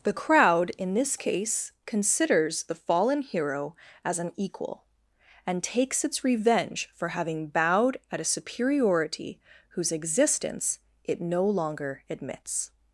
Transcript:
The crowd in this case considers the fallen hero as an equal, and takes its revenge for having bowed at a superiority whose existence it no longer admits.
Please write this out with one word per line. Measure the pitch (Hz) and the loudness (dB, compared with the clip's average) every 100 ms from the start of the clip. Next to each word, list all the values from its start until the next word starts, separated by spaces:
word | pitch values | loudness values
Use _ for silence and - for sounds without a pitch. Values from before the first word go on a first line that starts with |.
The | 208 | -2
crowd | 202 - 311 208 170 175 - | -2 4 6 8 6 2 -2
in | 185 | -2
this | 196 277 | 0 0
case | - - 175 220 - - _ | -2 -2 -2 -2 -4 -6 _
considers | - 214 202 - 320 196 156 165 | -4 0 2 2 4 4 2 -4
the | - | -6
fallen | 165 - 175 220 294 | -8 0 2 2 0
hero | 254 180 143 139 147 - - - 180 | -2 -4 -2 -4 -6 -12 -20 -10 -6
as | 175 | -4
an | 170 - | -6 -4
equal, | 196 - - - _ _ _ _ _ - - | -6 -6 -10 -10 _ _ _ _ _ -10 -6
and | 180 | -4
takes | - 226 262 - | -2 0 0 0
its | 294 - | -2 -2
revenge | 262 240 214 220 156 - - | 0 2 4 2 0 -6 -10
for | - 170 | -6 -6
having | 170 160 160 156 | -4 -4 -4 -2
bowed | 165 160 190 247 262 _ | 0 4 4 2 0 _
at | 156 | -6
a | |
superiority | 160 - - - 247 285 220 170 160 - 156 - _ - _ | -4 -4 -6 -2 0 2 4 2 0 -6 -10 -12 _ -20 _
whose | - 170 | -4 -2
existence | 160 160 190 294 - - - - - _ _ | -2 -2 2 2 2 -4 -4 -6 -6 _ _
it | - - | -6 -4
no | 175 175 196 | 0 2 2
longer | 196 160 151 139 135 _ | 2 -2 -4 -6 -8 _
admits. | 185 135 - - - - _ _ | -10 -8 -10 -8 -8 -8 _ _